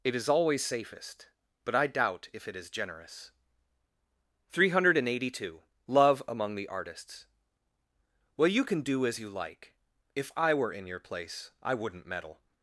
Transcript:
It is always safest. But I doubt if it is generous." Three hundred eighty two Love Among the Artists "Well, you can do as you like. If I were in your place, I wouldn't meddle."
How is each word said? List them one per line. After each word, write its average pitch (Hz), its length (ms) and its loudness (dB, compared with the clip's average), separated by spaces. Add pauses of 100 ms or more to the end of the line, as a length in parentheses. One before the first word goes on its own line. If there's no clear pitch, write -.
It 127 120 0
is 117 120 -2
always 147 380 4
safest. - 640 -10 (360)
But 117 100 -2
I 143 120 4
doubt 117 460 -2
if 107 140 -12
it 98 80 -10
is 87 160 -12
generous." 85 640 -10 (1160)
Three 185 200 4
hundred 180 280 6
eighty 123 420 0
two 85 220 -8 (280)
Love 139 400 6
Among 107 260 -4
the 101 140 -8
Artists - 580 -12 (1080)
"Well, 156 100 6
you 214 160 4
can 180 180 0
do 131 240 0
as 117 140 -2
you 107 100 -10
like. 87 460 -10 (400)
If 139 220 -6
I 160 160 4
were 127 180 2
in 95 160 -10
your 90 140 -8
place, - 500 -10 (100)
I 131 140 -2
wouldn't 104 320 -8
meddle." 82 340 -10 (220)